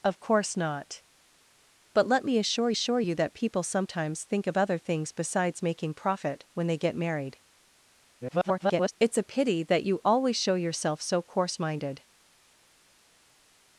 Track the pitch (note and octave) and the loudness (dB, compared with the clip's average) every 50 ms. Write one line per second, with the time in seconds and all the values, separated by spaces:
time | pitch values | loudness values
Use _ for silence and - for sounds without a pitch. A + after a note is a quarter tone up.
0 | - G3+ F3+ _ - - A3 G#3+ G3 - - G3 E3+ D#3 D3 C#3+ D3 _ - - | 0 -2 -2 _ 0 2 2 2 2 0 -4 -2 -2 -2 -4 -6 -10 _ -16 -18
1 | _ _ _ _ _ _ _ _ _ _ _ _ _ _ _ _ _ _ _ G#3+ | _ _ _ _ _ _ _ _ _ _ _ _ _ _ _ _ _ _ _ 2
2 | G3 - B3 C4 - - B3+ A3 G3+ - - - A#3 A#3+ A3 - - - A#3+ B3 | 4 4 2 0 2 2 2 2 2 2 0 0 2 2 0 0 0 0 0 0
3 | A3+ F3 E3 - - - _ - A#3 A3 - F#3+ E3+ - - F#3+ F#3+ - - F3+ | 0 0 0 0 0 -2 _ -2 -4 0 0 -2 -2 0 -2 -2 -2 -2 -4 -4
4 | D#3 D3+ D#3 - - _ G#3+ G3+ G3 F#3+ E3+ F#3+ G3 G3+ F3+ E3 _ - E3+ D#3 | -4 -4 -4 -6 -4 _ -2 -2 -2 0 0 0 2 2 0 -4 _ -2 -2 -2
5 | D#3 - - - E3 - - G3 F3+ F3+ E3+ - F#3 E3 E3 - - D#3 D#3 - | -2 -4 -6 -6 -6 -2 0 0 0 0 -2 -2 -2 -2 -2 -2 -4 -6 -6 -2
6 | - G3+ F#3+ - - D3 C#3 - - _ _ F3 E3+ E3+ E3 D3 - E3 - E3 | -2 -2 -2 0 -4 -6 -6 -6 -12 _ _ -2 0 0 0 0 0 -2 -2 0
7 | E3+ E3+ D#3+ D3+ C#3 C3+ - _ _ _ _ _ _ _ _ _ _ _ _ _ | -2 -2 -2 -4 -4 -8 -10 _ _ _ _ _ _ _ _ _ _ _ _ _
8 | _ _ _ _ A#3+ B3 - F3 - - F#3+ F#3 - - - E3 F3+ G3+ - _ | _ _ _ _ -10 -2 0 0 2 2 0 2 2 2 2 2 0 0 2 _
9 | A3+ A#3 - A#3 G3 - - B3+ C#4 B3+ F#3 E3 E3 - F3+ E3 - G3 F#3+ - | 0 2 2 -2 -2 -2 -2 0 2 2 2 0 2 2 2 2 4 0 -2 2
10 | - G3+ A3 C4 C4 B3+ A#3 - - G#3 F#3 F3+ E3+ E3 D#3+ - - D#3+ D3+ - | 4 4 4 4 4 0 0 0 0 0 0 0 0 -2 -4 -2 -2 -2 -2 -2
11 | - - F#3+ F3 - - - G3 F3+ F3 - - E3+ D#3 D#3 D3+ D3+ C#3 C3+ - | -2 -2 -2 -2 -2 -2 -2 -2 0 0 -2 -4 -4 -4 -2 -4 -4 -6 -8 -10
12 | - _ _ _ _ _ _ _ _ _ _ _ _ _ _ _ _ _ _ _ | -16 _ _ _ _ _ _ _ _ _ _ _ _ _ _ _ _ _ _ _
13 | _ _ _ _ _ _ _ _ _ _ _ _ _ _ _ | _ _ _ _ _ _ _ _ _ _ _ _ _ _ _